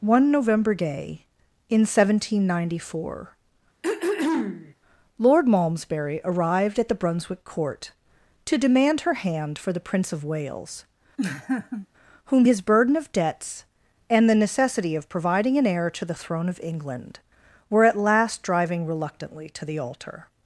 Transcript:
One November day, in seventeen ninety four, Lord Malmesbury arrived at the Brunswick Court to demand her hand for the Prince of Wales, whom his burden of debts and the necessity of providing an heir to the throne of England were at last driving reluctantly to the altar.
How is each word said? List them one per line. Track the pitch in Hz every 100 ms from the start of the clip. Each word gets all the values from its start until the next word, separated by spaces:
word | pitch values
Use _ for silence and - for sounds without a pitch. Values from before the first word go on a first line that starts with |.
One | 208 240 285
November | 285 226 220 220
day, | 196 165 139 - 156 _ _ _ _ _
in | 220
seventeen | 220 - 202 214 - 208 190
ninety | 175 170 165 -
four, | 165 160 - - _ _ _ _ _ 330 440 339 403 294 302 208 170 156 _ _ _ _ -
Lord | 233 311 262
Malmesbury | 202 165 165 - 156 147 156
arrived | 180 180 165 185 208 202
at | 226
the |
Brunswick | 214 175 170 - -
Court | - - 147 - - _ _ _ _ _ -
to | 302
demand | 262 262 277 311
her | 349
hand | 277 185 160 151 147
for | -
the | 175
Prince | - 190 185
of | 160
Wales, | 147 156 139 - - - _ _ _ - 190 143 - 254 - 220 190 _ _ _ -
whom | 262
his | 247 214
burden | 185 214 240 302
of | 285
debts | 196 160 - - - _ _ _ _ _
and | 226 226
the |
necessity | 214 208 - 262 - 175 156
of | -
providing | 180 175 185 226 277
an |
heir | 240 175 170
to | -
the | 170 -
throne | - 165 175
of | 180
England | 165 160 143 123 - - _ _ _ _ _
were | 208
at | 226 208
last | 208 214 226 -
driving | - 175 170 170
reluctantly | 160 160 156 _ 156 156 156
to | -
the | 151 156
altar. | 123 131 - 165 - _